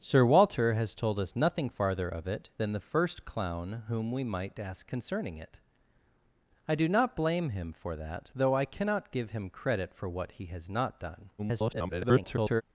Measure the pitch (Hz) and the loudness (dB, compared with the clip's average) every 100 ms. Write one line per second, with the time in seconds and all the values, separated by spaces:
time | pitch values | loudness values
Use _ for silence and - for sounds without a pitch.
0 | - 139 120 156 208 - 117 110 110 - | 6 6 8 8 6 4 2 2 -2 -2
1 | 110 101 95 117 156 - 131 - 98 92 | -2 0 -2 2 0 0 -6 0 0 0
2 | 87 85 87 104 - - 104 104 - 156 | -2 -4 -4 -6 -8 -4 -2 -2 -2 0
3 | 175 - - - 92 85 87 113 107 113 | 0 -4 -8 -4 -4 -4 -6 -8 -4 -4
4 | 113 127 123 95 98 - 98 95 - 127 | -2 -4 -2 -4 -6 -8 -10 -10 -8 -8
5 | - 202 143 80 - - _ _ _ _ | -4 -4 -4 -10 -14 -20 _ _ _ _
6 | _ _ _ _ _ _ - 151 160 202 | _ _ _ _ _ _ -4 0 2 4
7 | 254 - 160 170 165 98 85 76 90 78 | 2 0 0 0 0 -2 -4 -6 -6 -6
8 | 78 85 - 123 131 131 139 - 202 208 | -6 -8 -10 0 2 2 0 -2 -2 -2
9 | - 131 110 110 95 - 139 107 90 - | -2 -6 -4 -6 -8 -6 -2 0 -2 -6
10 | 98 87 87 - 90 85 82 104 127 - | -6 -4 -6 -8 -10 -10 -6 -4 -4 -4
11 | 85 82 101 - 107 113 107 - 92 87 | -12 -12 -18 -8 -4 0 0 -2 -4 -2
12 | 113 123 123 120 107 113 - | 4 4 4 0 2 0 0